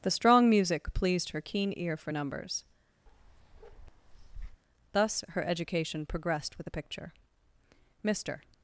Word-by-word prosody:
The 190 - 0
strong 240 +5 +8
music 185 -7 +3
pleased 180 -3 +1
her 155 - -6
keen 200 +4 -2
ear 170 -3 -3
for 155 -1 -9
numbers. 145 -2 -4 2.3
Thus 215 +1 +2
her 180 - -3
education 165 -3 -3
progressed 165 -2 -4
with - - -12
the - - -11
picture. - - -10 0.9
Mister. 215 -1 -3
175 Hz, 120 wpm, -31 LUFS, 160-200 Hz, 2.3 s, strong